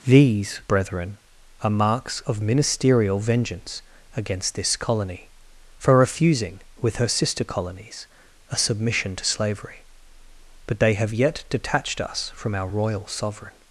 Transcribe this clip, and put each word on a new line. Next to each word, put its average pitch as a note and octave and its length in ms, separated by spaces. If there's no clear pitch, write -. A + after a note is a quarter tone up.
"These, B2 600
brethren, F#2+ 520
are G#2+ 100
marks G#2+ 500
of G#2+ 200
ministerial A2+ 760
vengeance A2+ 640
against G2 400
this - 220
colony, G2+ 560
for C3 200
refusing, B2 640
with A2+ 160
her A#2 120
sister - 340
colonies, F#2 640
a - 80
submission G#2+ 600
to - 80
slavery; - 600
but A2 120
they A2 160
have G#2+ 180
yet B2+ 360
detached - 520
us - 340
from G#2+ 200
our F#2+ 140
royal G#2 400
sovereign. - 500